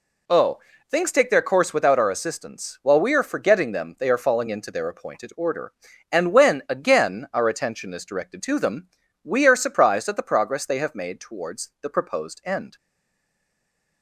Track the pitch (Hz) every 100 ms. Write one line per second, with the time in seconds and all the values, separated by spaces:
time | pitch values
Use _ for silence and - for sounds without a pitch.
0 | _ _ - 170 107 71 _ _ _ 294
1 | 359 277 240 185 - 185 170 156 147 127
2 | 107 92 165 - 73 67 - - 127 147
3 | 214 302 - 156 175 208 131 95 82 85
4 | 131 120 - 117 113 104 110 92 82 -
5 | 87 71 120 - 170 - - _ _ _
6 | _ 165 175 214 285 143 - 131 196 262
7 | 107 95 135 120 117 107 123 110 101 87
8 | - 92 85 92 - 285 127 123 - _
9 | _ _ 151 226 285 247 277 - 123 101
10 | - 208 - 117 107 139 - 131 147 104
11 | 90 101 - 107 82 92 - _ 147 -
12 | - 82 78 - 180 185 69 _ _ _
13 | _ _ _ _ _ _ _ _ _ _